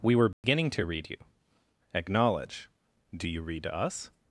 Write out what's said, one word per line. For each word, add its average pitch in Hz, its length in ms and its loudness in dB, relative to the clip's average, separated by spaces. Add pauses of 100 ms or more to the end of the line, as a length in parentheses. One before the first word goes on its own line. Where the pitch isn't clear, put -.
We 120 120 6
were 117 140 6
beginning 143 420 0
to 98 140 -2
read 80 260 -6
you. - 60 -10 (760)
Acknowledge. 95 760 0 (460)
Do 85 120 -6
you 82 160 -4
read 80 240 -6
us?" 87 440 -6 (180)